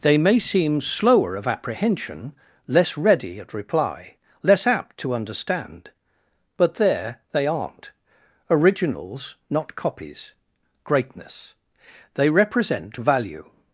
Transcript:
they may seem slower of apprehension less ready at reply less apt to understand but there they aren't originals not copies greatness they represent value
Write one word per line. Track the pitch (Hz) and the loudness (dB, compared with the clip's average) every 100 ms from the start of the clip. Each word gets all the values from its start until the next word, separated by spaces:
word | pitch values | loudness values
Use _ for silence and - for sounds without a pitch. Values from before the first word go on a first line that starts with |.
they | 151 151 | 4 4
may | 170 233 | 4 2
seem | - 196 156 151 | 2 0 0 -2
slower | - - 220 240 95 | -4 0 4 4 2
of | 95 113 | -2 -4
apprehension | 110 - 110 226 196 - 78 113 - _ _ - | -4 -6 -2 -2 -2 -4 -10 -12 -14 _ _ 0
less | 139 175 - | 2 2 0
ready | 185 170 95 95 | 2 2 0 -12
at | 95 | -10
reply | 107 - 160 117 69 - _ _ _ | -10 -2 -2 -2 -6 -18 _ _ _
less | 156 196 240 | 2 4 4
apt | 220 - - | -2 -4 -8
to | 135 | -4
understand | 120 107 104 - 180 110 82 - _ _ _ _ _ _ - | -4 -4 -8 -4 -6 -6 -16 -20 _ _ _ _ _ _ 0
but | 170 | 0
there | - 202 92 107 123 _ | 2 0 0 -6 -12 _
they | 151 143 | -2 -2
aren't | 160 98 - - _ _ _ _ _ _ | -2 -6 -10 -20 _ _ _ _ _ _
originals | 156 170 190 165 82 90 131 - - _ | 4 4 4 -4 -4 -8 -12 -14 -16 _
not | 147 147 | -4 -4
copies | - 156 - 76 - - _ _ _ _ _ | -4 -6 -4 -14 -14 -20 _ _ _ _ _
greatness | - 143 127 - - - - _ _ _ - - _ | 0 0 0 -12 -18 -20 -20 _ _ _ -20 -20 _
they | - 147 | 0 2
represent | 160 208 247 208 110 90 117 | 4 2 0 -2 -4 -6 -2
value | 117 135 101 78 - _ _ | 2 2 -2 -10 -16 _ _